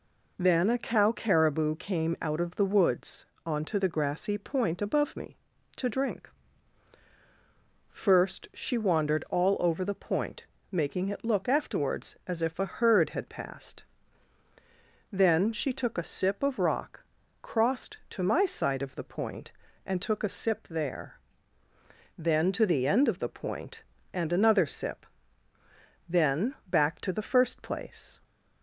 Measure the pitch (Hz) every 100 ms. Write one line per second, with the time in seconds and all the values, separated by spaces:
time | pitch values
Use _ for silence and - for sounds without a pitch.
0 | _ _ _ - 180 165 196 240 - 226
1 | 208 226 226 165 156 147 151 156 - 175
2 | 160 165 160 156 175 - 196 202 165 123
3 | - - - _ - 151 151 202 190 160
4 | 143 147 - 202 - 269 208 175 208 294
5 | 294 - - - _ _ _ - 247 262
6 | 262 - - _ _ _ _ _ _ -
7 | _ _ _ _ _ _ _ _ _ -
8 | - 185 185 - - - - 240 208 160
9 | 151 156 - 180 185 202 175 165 185 202
10 | - 165 110 - - _ _ 175 147 180
11 | 196 - 226 202 - 285 - 175 139 135
12 | - - - 165 165 - 190 - 233 214
13 | - 143 - - - - - - - _
14 | _ _ _ _ _ _ _ _ _ _
15 | _ 185 185 160 208 220 277 254 233 -
16 | 165 - 190 202 277 254 175 127 - -
17 | _ _ _ _ - - 233 262 - -
18 | - - 180 262 381 - 143 135 135 -
19 | 135 - 123 95 - - - _ - 185
20 | - 214 196 - - 208 - 160 143 -
21 | 127 - _ _ _ _ _ _ _ -
22 | _ - 160 156 175 190 208 143 131 202
23 | 277 180 120 - - 76 80 - - _
24 | _ 180 160 175 226 202 156 - 110 -
25 | - _ _ _ _ _ _ - _ _
26 | - 170 151 143 233 - - 160 151 -
27 | - 175 - 254 247 - - 80 52 -
28 | - - _ _ _ _